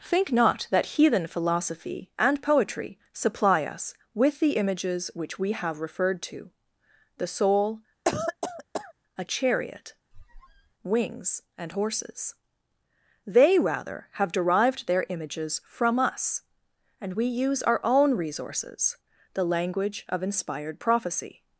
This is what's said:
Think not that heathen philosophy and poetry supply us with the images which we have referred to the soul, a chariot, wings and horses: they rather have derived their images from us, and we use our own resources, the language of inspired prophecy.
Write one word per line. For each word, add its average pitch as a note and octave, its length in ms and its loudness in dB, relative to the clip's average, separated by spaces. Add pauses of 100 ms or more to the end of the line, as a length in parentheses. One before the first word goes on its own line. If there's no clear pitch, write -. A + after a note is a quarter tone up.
Think F#4+ 300 0
not A#3 400 4
that - 260 2
heathen B3+ 300 4
philosophy E3+ 880 -2
and C#4+ 240 2
poetry - 560 0 (160)
supply F#3+ 520 2
us - 280 -10 (200)
with C#4 260 2
the D4 180 2
images F#3 560 -2
which E3 240 -8
we F#3+ 140 -2
have E3 280 -4
referred F3+ 440 -2
to - 260 -12 (680)
the F3+ 100 -4
soul, G3+ 540 2 (1400)
a F3+ 80 -8
chariot, - 680 -2 (880)
wings F#3+ 600 -4 (140)
and E3 160 -10
horses: - 680 -6 (920)
they C#4 320 6
rather D#3 540 -2
have G3 180 0
derived G3 560 2
their F3+ 220 2
images D#3+ 580 -6
from A#3 320 0
us, - 440 -4 (580)
and F#3 140 -8
we A3 120 0
use B3+ 380 0
our A#3 200 2
own C#4 300 4
resources, - 840 -4 (360)
the F#3+ 100 0
language F3+ 640 -2
of F3+ 140 -4
inspired D#3 580 -6
prophecy. - 640 0 (180)